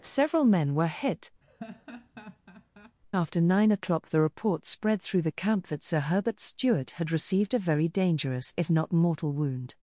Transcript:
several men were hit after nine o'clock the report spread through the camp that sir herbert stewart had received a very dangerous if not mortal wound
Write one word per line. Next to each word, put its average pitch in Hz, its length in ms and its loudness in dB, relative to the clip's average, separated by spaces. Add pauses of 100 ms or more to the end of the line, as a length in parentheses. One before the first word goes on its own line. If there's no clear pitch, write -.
several 302 420 0
men 165 280 4
were 160 140 2
hit - 420 -4 (1800)
after 170 300 0
nine 196 300 4
o'clock 180 380 -2
the 156 120 2
report 160 440 -2
spread 214 360 -2
through 175 220 -2
the 160 80 -2
camp 196 360 -2
that 151 160 -6
sir 156 160 0
herbert 175 400 -2
stewart 208 520 -2
had 165 200 -4
received 190 420 0
a 240 60 0
very 165 280 2
dangerous 156 680 0
if 170 140 -2
not 160 220 2
mortal 165 400 2
wound 135 440 -4 (200)